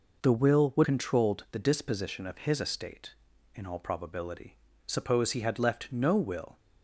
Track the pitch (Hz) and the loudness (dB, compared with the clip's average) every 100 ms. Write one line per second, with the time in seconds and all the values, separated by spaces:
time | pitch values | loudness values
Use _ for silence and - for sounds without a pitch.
0 | _ _ 135 117 139 143 143 143 156 135 | _ _ 2 4 6 6 4 4 2 2
1 | - 127 110 101 - 110 117 147 - 101 | 2 2 4 0 -6 -2 0 0 -2 -4
2 | 95 - 95 - - 147 85 - 90 - | -4 -8 -10 -8 -4 -2 -4 -6 -10 -12
3 | - _ _ _ _ - 95 87 - 85 | -20 _ _ _ _ -12 -8 -8 -6 -6
4 | 82 87 87 85 - _ _ _ - - | -6 -8 -8 -10 -14 _ _ _ -6 -6
5 | - 123 117 123 110 110 120 - - 120 | 0 0 2 -2 -4 0 0 0 -8 -2
6 | 139 208 117 85 - - _ _ | 2 2 0 -6 -8 -18 _ _